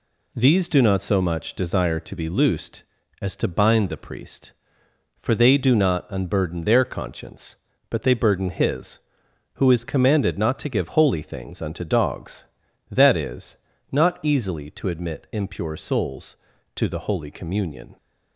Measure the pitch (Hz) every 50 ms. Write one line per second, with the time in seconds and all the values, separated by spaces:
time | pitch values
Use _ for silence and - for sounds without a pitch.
0 | _ _ _ _ _ _ _ 113 113 135 165 190 175 - - 143 123 107 98 95
1 | - - 107 95 92 87 82 80 - - - - 92 85 - 95 90 85 82 80
2 | - - - 80 82 80 87 107 151 127 85 76 - - - - _ _ _ _
3 | _ _ _ _ 104 98 - - - 98 85 - 104 110 117 113 104 87 - -
4 | - - 64 53 - - - - - - _ _ _ _ _ _ _ _ _ _
5 | _ _ _ _ _ - 113 101 117 127 139 139 127 131 123 107 98 95 90 87
6 | - - 101 95 95 85 104 98 95 82 85 85 82 101 113 127 127 127 - -
7 | 69 58 - - - - - - - - - _ _ _ _ _ _ _ - 110
8 | - 135 127 117 123 107 98 90 95 92 82 - 135 90 67 65 - - - -
9 | _ _ _ _ _ _ _ _ _ _ _ - 135 131 127 117 - - - 135
10 | 127 131 151 156 117 92 78 92 104 117 131 - - 143 123 101 85 - - 160
11 | 156 139 95 78 73 - - 64 60 64 87 - 80 78 85 - 87 80 120 117
12 | 101 73 53 50 - - - - - _ _ _ _ _ _ _ _ _ 104 127
13 | 139 139 104 82 73 64 64 76 - - - _ _ _ _ _ _ _ - 139
14 | 160 180 170 - - 151 147 135 104 95 85 76 71 73 _ - - 95 85 80
15 | 87 85 78 - - _ - 107 101 90 - - 92 78 78 - - - 139 120
16 | 90 71 67 65 - - - _ _ _ _ _ _ _ _ - 113 90 87 82
17 | - - 104 87 76 73 - - 92 82 92 107 98 82 69 62 55 - - _
18 | _ _ _ _ _ _ _